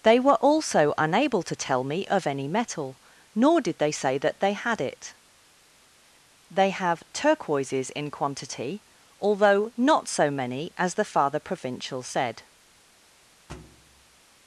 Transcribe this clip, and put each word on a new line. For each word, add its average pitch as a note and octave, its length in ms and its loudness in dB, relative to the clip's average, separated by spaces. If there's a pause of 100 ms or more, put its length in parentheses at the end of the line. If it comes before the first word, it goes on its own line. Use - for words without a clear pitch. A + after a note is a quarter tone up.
"They A3+ 160 6
were C4 160 4
also A#3+ 600 2
unable F#3+ 460 0
to - 120 -6
tell B2+ 280 -2
me D3 240 -4
of F#3+ 180 0
any C#3 220 -4
metal, D#3 520 -6 (360)
nor D4+ 260 4
did F3+ 160 -4
they D3+ 140 0
say C3+ 260 -2
that C#3+ 220 -2
they G3+ 140 2
had G#3+ 280 -4
it. - 340 -8 (1300)
They G3 220 2
have F3 320 -2 (100)
turquoises C#3 800 -2
in D3 200 -8
quantity, C#3+ 720 -6 (360)
although G3+ 580 2
not C4+ 300 2
so D3+ 240 2
many C3+ 460 -6
as F3+ 180 0
the G#3 100 0
father D3 340 0
provincial B2+ 600 -8
said. B2 420 -4 (2000)